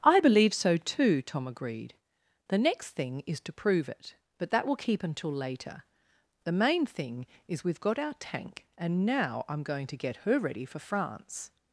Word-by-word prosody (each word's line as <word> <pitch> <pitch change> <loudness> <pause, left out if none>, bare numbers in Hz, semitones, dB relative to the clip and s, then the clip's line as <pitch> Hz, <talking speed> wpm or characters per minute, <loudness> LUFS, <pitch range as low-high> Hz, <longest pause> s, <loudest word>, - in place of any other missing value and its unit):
"I 310 +6 +10
believe 215 - +8
so, 175 -4 +4
too," 175 - +3
Tom 130 0 -6
agreed. 120 -3 -8 0.5
"The 195 - +2
next 330 - +2
thing 130 +1 -5
is 160 -5 -4
to 170 - -10
prove 175 -9 +1
it. - - -12 0.2
But 175 -2 -5
that 230 - +3
will 285 0 +1
keep 215 -4 -1
until 160 -2 -4
later. 130 -2 -7 0.6
The 170 - -1
main 285 - +4
thing 125 - -8 0.2
is 170 -1 -5
we've 175 -3 -2
got 215 +5 +1
our 300 0 -2
tank, - - -10
and 175 +2 0
now 255 +3 +1
I'm 150 0 -4
going 140 -2 -4
to 145 - -9
get 130 -1 -6
her 235 +7 +4
ready 125 - -4
for 155 - -11
France." 200 +5 -5
170 Hz, 190 wpm, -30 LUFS, 140-220 Hz, 0.6 s, I